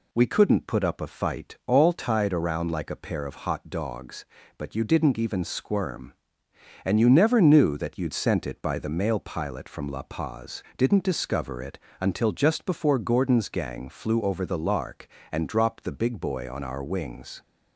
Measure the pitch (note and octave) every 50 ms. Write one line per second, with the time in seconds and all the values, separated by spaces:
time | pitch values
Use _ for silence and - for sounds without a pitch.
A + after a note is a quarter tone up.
0 | _ _ _ A#2 A#2+ - - - - - A#2+ E2 - - - G#2 F#2 F2 - -
1 | D#2 D2 - - G2+ E2 C#2 B1 - _ - _ _ - B2 C#3 D#3 F3 E3+ -
2 | - - A2+ A2 G#2 G2+ F2 E2+ E2 E2+ D#2+ E2 E2+ E2+ E2+ D#2 D2+ - D2+ _
3 | - - E2+ D2+ C#2+ C#2 - - - F#2 D#2+ - _ D#2+ - E2 D#2 C2+ A#1+ A#1+
4 | C2+ - - - - _ _ - - _ _ _ D2+ D2 - A2 A2 G#2 D#3+ D#3
5 | D#3 C#3+ A#2 A2+ A2+ G#2+ G#2+ F#2 E2+ - - - _ - G#2 G2+ F#2 C#2+ A#1+ A#1
6 | B1+ B1 _ _ _ _ _ _ _ _ _ _ - - - - - F2+ G#2+ G#2+
7 | A2+ B2 B2+ D#3 G3+ A3+ B3 A#3 F#3 D3 D3+ D#3 A2 D#2+ D2 D2 D#2+ D2+ _ -
8 | F2 D#2 - - - B2 G#2+ F#2 - C#2 C2 _ - D#2 C#2+ D2+ C#2 D2+ D#2 E2+
9 | G2 A2 A2+ G2+ _ - - F#2+ D2+ C#2+ B1+ C2 C2+ - - - D2 C#2+ C2+ C2+
10 | C2 _ - - D#2+ C2 A#1 A#1 B1 - - - - - _ - B2+ C3+ G3+ G3
11 | - F#3+ E3+ - - - - E2 C#2+ C#2 B1+ B1 C2 C#2+ - - _ - - _
12 | F#2+ G2 F2 - A#2 A2 F2+ - C3+ D#3 D#3 - _ - F3 - - D3+ C#3 B2+
13 | G2+ A#2 A#2+ B2 C3+ B2 B2+ A#2 G2+ - - F#2 D2+ B1+ A#1+ A#1 B1+ C2+ - -
14 | - A2 A2+ A#2 G#2+ G2 F#2+ E2+ F#2 E2+ F#2 E2 D#2+ F#2+ G#2 E2+ B1+ A1 - _
15 | - _ - - - - - D#2+ E2 C#2 - A2 A2+ A2+ - - _ F2+ D2 D2
16 | D2+ D#2+ B2 E2 E2 D2+ C2+ B1+ B1+ B1+ B1+ C#2 C#2 C2 C2 C#2 C#2 C#2+ F#2 F#2
17 | D#2 B1+ A#1 B1 B1+ - - - _ _ _ _ _ _ _